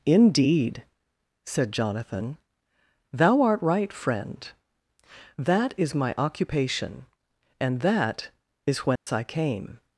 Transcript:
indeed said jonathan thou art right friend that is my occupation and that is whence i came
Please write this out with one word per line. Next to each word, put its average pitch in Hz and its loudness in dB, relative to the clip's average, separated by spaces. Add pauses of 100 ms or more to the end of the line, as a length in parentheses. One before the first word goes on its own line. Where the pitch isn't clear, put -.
indeed 151 4 (600)
said 123 -2
jonathan 110 -4 (720)
thou 180 4
art 220 2
right 190 0
friend - -6 (880)
that 185 0
is 156 -2
my 131 0
occupation - -4 (540)
and 127 -2
that 165 0 (360)
is 139 0
whence - -2
i 113 -2
came 123 -6 (180)